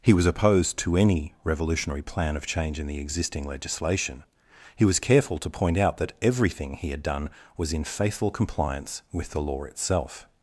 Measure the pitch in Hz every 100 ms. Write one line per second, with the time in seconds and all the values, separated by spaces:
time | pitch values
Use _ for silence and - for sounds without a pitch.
0 | - 92 87 - 107 98 85 - - 87
1 | 104 85 76 _ 85 78 80 82 - 71
2 | - - 78 76 - - 78 76 73 73
3 | 71 80 85 80 71 67 - - 82 95
4 | - 65 _ _ _ - - - 104 92
5 | - 135 - 87 87 - 87 87 95 -
6 | - - 117 127 113 - 69 69 71 71
7 | 76 71 73 - - - 80 78 76 -
8 | 104 - 104 - 107 - 73 69 - -
9 | _ 85 - 80 73 67 69 - - 92
10 | 67 - - _